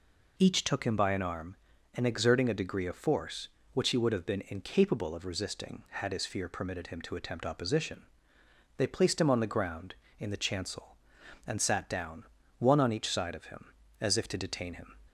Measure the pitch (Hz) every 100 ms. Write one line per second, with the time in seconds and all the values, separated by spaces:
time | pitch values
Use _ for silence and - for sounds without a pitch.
0 | _ _ _ _ 185 185 - 143 120 107
1 | 98 98 90 85 82 98 _ _ _ -
2 | 123 113 117 123 123 104 92 101 90 -
3 | - 123 78 - - _ _ 131 120 127
4 | 113 101 - 98 - 101 - - 196 127
5 | 80 85 92 87 98 - - - - -
6 | 98 90 - 104 87 - 92 90 82 87
7 | - 87 - 82 85 82 82 156 156 -
8 | - _ _ _ _ _ _ - 131 -
9 | 180 - 160 120 110 113 90 82 92 -
10 | _ - 110 101 - 98 92 - - -
11 | _ - - - - 107 - 101 - 95
12 | 82 80 - _ _ _ 120 147 127 110
13 | - - 85 76 - - - _ - _
14 | 107 113 - 98 95 - 87 82 - -
15 | -